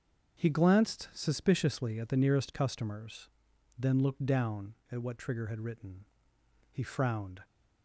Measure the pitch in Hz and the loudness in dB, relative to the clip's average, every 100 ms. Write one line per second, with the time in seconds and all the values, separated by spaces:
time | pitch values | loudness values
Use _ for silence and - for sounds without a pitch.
0 | _ _ _ _ 170 147 175 202 226 - | _ _ _ _ 0 4 6 6 4 -2
1 | - - - 143 - 180 151 - 120 110 | -14 -6 -4 0 2 4 2 -2 -6 -4
2 | 113 135 139 139 - - 135 - 110 104 | -2 2 4 2 0 -2 -2 -2 -8 -8
3 | 110 - - _ _ _ _ - 131 131 | -12 -18 -20 _ _ _ _ -4 0 2
4 | 135 135 135 135 117 104 101 113 _ 123 | 2 0 0 0 0 -4 -10 -16 _ -8
5 | 120 117 - 117 110 113 113 110 98 92 | -6 -8 -6 -4 -4 -6 -8 -10 -14 -16
6 | 98 _ _ _ _ _ _ - 117 - | -20 _ _ _ _ _ _ -8 -6 -2
7 | 131 110 95 95 - _ _ _ | -2 -2 -6 -12 -18 _ _ _